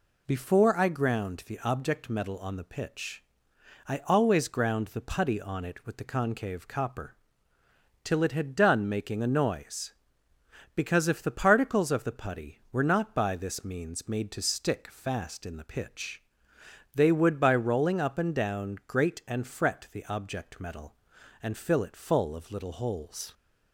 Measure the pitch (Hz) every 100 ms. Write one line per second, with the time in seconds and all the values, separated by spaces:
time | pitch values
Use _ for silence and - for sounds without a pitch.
0 | _ _ - 135 - 190 208 175 185 143
1 | 139 117 98 87 - 107 120 127 139 147
2 | - 110 98 95 95 95 87 - 104 -
3 | - - _ _ _ _ - - - 139
4 | - 196 226 180 - - 113 110 107 113
5 | - - 165 104 95 95 87 - - -
6 | 104 131 117 117 101 90 - - 127 -
7 | 76 _ _ _ _ _ _ _ _ _
8 | - 156 160 143 143 131 202 123 101 104
9 | - 107 120 143 135 80 - - - _
10 | _ _ _ _ _ - - - 151 175
11 | 160 156 - - 190 220 269 220 151 131
12 | - - 104 82 73 - _ 123 147 196
13 | 208 - 101 92 92 - 98 90 82 85
14 | - 110 107 - - - - - - -
15 | - 127 80 - 92 80 76 - - -
16 | - - _ _ _ _ - - _ 139
17 | 156 160 165 147 139 127 117 120 160 185
18 | 143 151 170 143 104 101 101 101 - 127
19 | 165 - - 123 120 - 156 - - 107
20 | - 104 98 95 - - 87 78 76 _
21 | _ - - - 113 110 - 156 90 -
22 | - 151 82 80 - 101 92 80 120 90
23 | 76 - - _ _ _ _